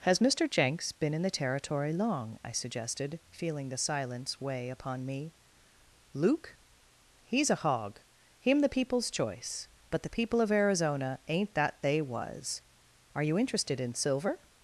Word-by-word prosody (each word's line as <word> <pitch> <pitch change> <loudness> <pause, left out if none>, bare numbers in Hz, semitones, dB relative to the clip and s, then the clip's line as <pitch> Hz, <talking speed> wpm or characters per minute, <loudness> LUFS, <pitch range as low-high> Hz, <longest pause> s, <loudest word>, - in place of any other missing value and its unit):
"Has 185 +3 +5
Mister 275 +6 +6
Jenks 165 - +2
been 155 -1 -1
in 165 +4 -1
the 190 - +2
Territory 145 -1 -1
long?" 165 - -1
I 120 - -10
suggested, 125 +7 -3
feeling 150 -6 -5
the 130 - -6
silence 130 -2 -1
weigh 130 -2 -4
upon 130 0 -6
me. 135 +5 -7 0.8
"Luke? 320 +2 +2 0.7
He's 280 +5 +4
a - - +2
hog. - - -1 0.4
Him 275 +3 +5
the 280 - +5
people's 255 -2 +1
choice! - - -3 0.2
But - - -2
the - - -8
people 230 0 +2
of 220 -2 +4
Arizona 160 -11 +3
ain't 185 +7 0
that 150 0 +1
they 145 +2 +3
was. 120 -6 -4 0.5
Are 145 - 0
you 155 +4 +2
interested 210 - +1
in 120 -1 -3
silver?" 140 - +1
150 Hz, 155 wpm, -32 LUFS, 130-210 Hz, 0.8 s, Mister